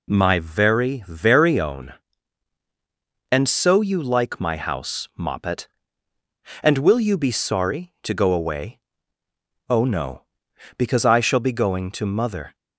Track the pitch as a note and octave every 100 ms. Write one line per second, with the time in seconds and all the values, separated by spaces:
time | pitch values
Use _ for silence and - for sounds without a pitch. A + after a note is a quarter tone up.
0 | - G2 F#2 F#2 D#2+ D#2+ G#2 A2+ B2+ C3+
1 | F#2+ E2 G#2+ C3 E3+ B2+ D#2 C2+ B1+ -
2 | _ _ _ _ _ _ _ _ _ _
3 | _ _ _ C3 C3+ - F3+ F#3+ G#3 F#3+
4 | C3+ B2 A#2+ - F2 D#2+ D#2+ C2 - -
5 | - - E2 B1+ F2 E2+ - _ _ _
6 | _ _ _ _ - - D3+ C3+ D3+ A#3+
7 | G#3+ F#3+ C#3 - - G2 F#2 C#3 F3+ _
8 | - G2 G2 F2 D#2+ D2 F2 - _ _
9 | _ _ _ _ _ _ _ A#2 B2+ F#2
10 | C2+ C2 _ _ _ _ - - B2 B2
11 | A#2+ A#2 A#2 B2+ B2 A#2+ G#2 F#2 F#2 -
12 | G2+ G#2 A#2+ F#2+ - _ _